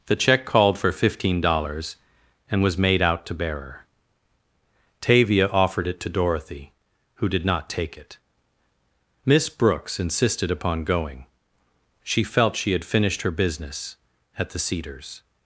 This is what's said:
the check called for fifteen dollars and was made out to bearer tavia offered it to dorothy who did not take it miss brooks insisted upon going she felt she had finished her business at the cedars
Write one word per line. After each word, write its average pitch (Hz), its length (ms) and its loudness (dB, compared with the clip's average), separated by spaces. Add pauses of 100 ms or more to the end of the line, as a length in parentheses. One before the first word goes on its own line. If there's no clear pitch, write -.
the 104 80 2
check 131 300 2
called 101 320 4
for 92 140 0
fifteen 92 500 0
dollars 78 540 -2 (540)
and 101 120 2
was 95 160 2
made 95 240 2
out 85 260 0
to - 60 -8
bearer 76 520 -8 (1120)
tavia 104 480 4
offered 95 400 0
it 90 140 -6
to - 80 -8
dorothy 82 640 -4 (420)
who 104 140 -2
did 87 160 -2
not 90 240 -2
take - 280 -8
it - 200 -20 (1080)
miss 151 240 4
brooks - 500 0
insisted 92 520 -2
upon 82 320 -4
going 78 420 -2 (760)
she - 200 -2
felt 113 320 2
she - 160 -2
had 90 120 0
finished 104 380 0
her 92 100 -2
business 80 640 -6 (420)
at 92 120 -4
the - 100 -10
cedars 76 640 -8 (240)